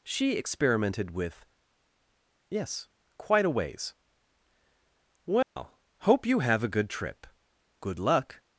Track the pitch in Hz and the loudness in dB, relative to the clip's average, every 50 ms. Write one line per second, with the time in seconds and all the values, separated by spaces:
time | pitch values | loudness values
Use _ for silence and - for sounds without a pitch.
0 | _ - - - 269 277 254 - - - - _ 147 131 117 110 107 101 98 - | _ -8 -4 0 0 0 0 0 -4 -4 -2 _ 2 2 2 2 2 0 -2 -2
1 | 98 90 85 92 87 85 - - - _ _ _ _ _ _ _ _ _ _ _ | -6 -4 -4 -4 -4 -4 -6 -12 -20 _ _ _ _ _ _ _ _ _ _ _
2 | _ _ _ _ _ _ _ _ _ _ - 208 185 - - - - _ _ _ | _ _ _ _ _ _ _ _ _ _ -6 -6 -6 -6 -8 -10 -12 _ _ _
3 | _ _ _ - - - 208 214 202 175 135 110 85 71 - - - - - _ | _ _ _ -20 0 2 4 4 4 4 2 0 -2 -2 -6 -10 -12 -12 -12 _
4 | _ _ _ _ _ _ _ _ _ _ _ _ _ _ _ _ _ _ _ _ | _ _ _ _ _ _ _ _ _ _ _ _ _ _ _ _ _ _ _ _
5 | _ _ _ _ _ - 185 240 269 _ _ - - - _ _ _ _ _ _ | _ _ _ _ _ 0 0 0 0 _ _ -14 -14 -14 _ _ _ _ _ _
6 | - 196 254 262 - 226 262 226 131 123 113 107 113 107 98 107 107 104 - - | 4 4 4 4 4 0 0 2 2 2 2 2 0 0 0 0 0 0 -4 -6
7 | 95 69 - _ - - _ _ _ _ _ _ _ _ _ _ - 98 90 82 | -6 -8 -8 _ -20 -20 _ _ _ _ _ _ _ _ _ _ -6 -6 -4 -2
8 | 92 123 165 143 - - - - _ _ _ | 2 2 2 2 0 -4 -18 -20 _ _ _